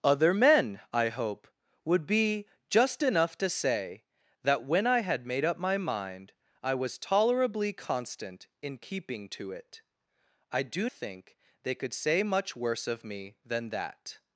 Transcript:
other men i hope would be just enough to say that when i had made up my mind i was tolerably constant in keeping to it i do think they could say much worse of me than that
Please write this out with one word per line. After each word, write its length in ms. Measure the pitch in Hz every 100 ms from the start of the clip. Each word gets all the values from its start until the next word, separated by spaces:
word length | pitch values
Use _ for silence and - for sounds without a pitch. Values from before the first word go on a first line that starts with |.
other 300 | 143 139 160
men 460 | 196 262 302 123 98 -
i 180 | 120 113
hope 380 | 113 110 101 _ _ _ _
would 220 | - 175 147
be 400 | 214 214 214 202 _ _
just 340 | 214 262 -
enough 340 | 285 185 165 -
to 120 | 190
say 540 | - 139 113 95 101 _ _ _ _
that 200 | 135 139
when 240 | 135 170 226
i 140 | 247
had 260 | 190 131 123
made 180 | 127
up 140 | 156 -
my 180 | 185 196
mind 560 | 170 110 98 92 95 _ _ _
i 100 | 131
was 240 | 131 127 -
tolerably 760 | - 196 226 247 254 208 208
constant 760 | 202 - 127 120 - 101 92 - _
in 160 | 143 135
keeping 500 | - 196 175 113 101
to 220 | - 98
it 320 | 92 - - _ _ _ _ _ _ _
i 120 | 127
do 260 | 139 160 233
think 460 | - 113 92 - _ _ _
they 120 | 127
could 180 | 131 131
say 300 | - 151 170
much 340 | 208 190 190 123
worse 300 | 117 117 -
of 180 | 117
me 320 | 110 101 98 _
than 240 | 117 117 117
that 500 | 101 82 - - - _